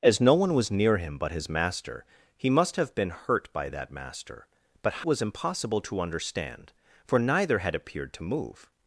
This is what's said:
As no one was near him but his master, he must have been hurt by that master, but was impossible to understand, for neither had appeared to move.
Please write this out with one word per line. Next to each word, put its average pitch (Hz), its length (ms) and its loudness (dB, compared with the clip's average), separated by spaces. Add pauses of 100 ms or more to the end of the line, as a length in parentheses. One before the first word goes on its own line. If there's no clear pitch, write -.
As 113 160 6
no 123 140 8
one 180 220 4
was 120 160 2
near 107 260 4
him 78 220 -6
but 76 120 -4
his 78 180 -6
master, 80 560 -4 (300)
he - 140 -2
must 156 260 2
have 151 200 -2
been 98 160 -2
hurt - 420 -4
by 71 160 -4
that 67 220 -10
master, - 560 -14 (340)
but - 240 -2
was 156 180 0
impossible 110 600 -2
to 98 200 -4
understand, 82 720 -6 (320)
for 127 140 2
neither 139 400 2
had 90 160 -2
appeared 71 400 -8
to - 80 -12
move. 90 440 -6 (200)